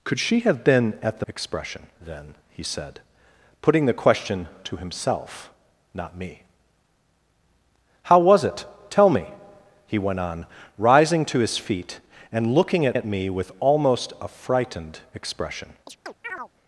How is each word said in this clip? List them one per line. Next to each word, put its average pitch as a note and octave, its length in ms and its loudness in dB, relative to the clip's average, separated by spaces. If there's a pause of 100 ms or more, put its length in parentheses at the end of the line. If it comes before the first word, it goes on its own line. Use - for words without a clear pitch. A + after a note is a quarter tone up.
"Could - 160 -2
she A#3 220 0
have A#3 220 0
been A#2+ 380 4
at - 180 -4
the - 80 -4
expression - 640 -10 (120)
then?" D2+ 360 -16 (140)
he - 140 -16
said, C#2+ 360 -12 (640)
putting D3+ 240 4
the A#2 80 2
question G2 540 0 (160)
to - 120 -10
himself, - 760 -8 (440)
not F2 240 -10
me. F2+ 240 -12 (1600)
"How F3+ 160 6
was F3 240 6
it? - 220 -4 (240)
Tell G3+ 200 6
me," F#2 180 0 (580)
he A2 120 -4
went F#2+ 220 -2
on, E2+ 260 -6 (320)
rising D3+ 480 4
to C3+ 140 -2
his A2 180 0
feet, - 420 -6 (320)
and A2+ 220 0
looking E3+ 320 2
at B2 120 0
at A#2 120 -2
me G2 240 -2
with F#2+ 300 -4
almost C#3 600 2
a F2 80 -12
frightened G#2 720 -6 (140)
expression. - 600 -12 (920)